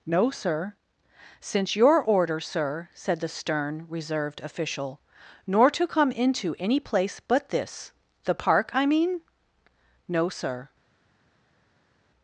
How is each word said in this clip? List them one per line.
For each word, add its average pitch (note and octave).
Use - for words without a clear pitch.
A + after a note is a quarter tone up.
'No, F#3
Sir F3
since -
your C#4
order, F3+
Sir,' D#3+
said E3+
the E3
stern, D#3
reserved D#3
official. C#3+
'Nor A3
to E4+
come D4
into A#3
any A3+
place G3
but -
this -
the F3+
park, F3+
I C4+
mean?' E4
'No, F3
Sir.' C3